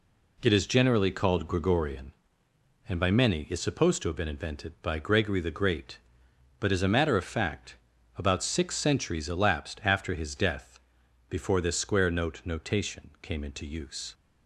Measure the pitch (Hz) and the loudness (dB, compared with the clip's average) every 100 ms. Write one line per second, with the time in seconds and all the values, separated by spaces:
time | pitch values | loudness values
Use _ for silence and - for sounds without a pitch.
0 | _ _ _ _ 123 104 - 127 127 117 | _ _ _ _ 4 4 4 4 4 4
1 | 98 - 98 87 80 90 92 87 76 67 | 2 2 2 2 0 -2 2 2 0 -6
2 | 69 _ _ _ _ _ _ _ - 90 | -14 _ _ _ _ _ _ _ -6 0
3 | 90 110 123 80 71 87 - - 170 - | 4 4 4 2 -4 -4 -4 2 2 2
4 | 90 76 78 71 82 76 85 - 85 78 | -4 -4 -6 -6 -8 -8 -12 -8 -6 -4
5 | 76 107 104 98 82 78 98 80 - - | 2 2 2 -2 -2 0 0 0 -8 -20
6 | _ _ _ _ _ _ 101 95 95 117 | _ _ _ _ _ _ -2 2 4 4
7 | 151 104 - 123 90 - - - _ _ | 4 0 0 -4 -4 -6 -18 -20 _ _
8 | _ - 95 92 - - 180 - 151 139 | _ -2 0 0 0 -2 -2 0 0 0
9 | - 80 76 87 104 76 - - 98 98 | -2 -6 -4 2 2 2 -4 -4 0 0
10 | - 82 76 - 95 73 - - _ _ | -2 -6 -6 0 0 0 -12 -20 _ _
11 | _ _ _ 87 - 92 85 - - 104 | _ _ _ -8 0 0 0 -4 -2 2
12 | 90 85 82 - 90 80 - 107 90 - | 2 0 -4 -6 -6 -6 -2 -2 -2 -12
13 | 71 - - 80 73 71 76 78 71 - | -20 -20 -8 -6 -6 -10 -10 -10 -10 -12
14 | - - _ _ | -14 -16 _ _